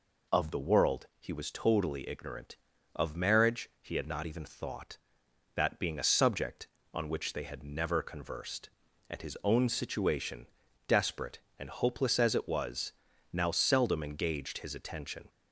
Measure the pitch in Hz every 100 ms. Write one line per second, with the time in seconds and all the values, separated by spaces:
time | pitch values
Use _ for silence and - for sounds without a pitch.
0 | _ _ _ 90 80 76 71 104 78 67
1 | - _ - 76 - - 113 110 87 71
2 | 69 73 71 58 - - _ _ _ -
3 | 82 80 90 110 113 120 - _ - 78
4 | 71 76 82 80 78 - 71 71 - -
5 | _ _ _ _ _ - 78 - 87 76
6 | - - 127 104 62 - - _ _ -
7 | 78 78 - - 71 71 71 73 82 82
8 | - 76 67 60 - - - _ _ _
9 | _ - 80 - 101 117 123 - - -
10 | 92 73 - 58 - _ _ _ - 107
11 | - - 62 - _ _ 67 - 123 -
12 | 127 - 117 120 - 78 65 62 - _
13 | _ _ _ 87 87 - - 135 120 80
14 | 73 73 85 73 69 - 78 71 - 80
15 | - - - _ _